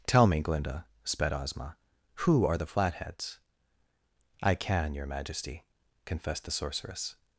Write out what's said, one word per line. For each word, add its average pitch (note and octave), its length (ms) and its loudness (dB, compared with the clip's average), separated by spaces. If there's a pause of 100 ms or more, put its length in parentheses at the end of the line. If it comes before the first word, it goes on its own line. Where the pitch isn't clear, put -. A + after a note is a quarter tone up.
"Tell B2 220 8
me, D#2+ 140 4
Glinda," D2+ 440 -2 (180)
sped - 300 -2
Ozma, - 440 -8 (400)
"who C#3 300 4
are E2 120 2
the F2 80 -2
Flatheads?" - 720 -4 (1000)
"I F#2+ 140 4
can, D#2+ 380 0
your C#2 120 -6
Majesty," C#2+ 600 -8 (400)
confessed - 400 -4
the E2+ 60 -6
Sorceress. - 640 -6 (220)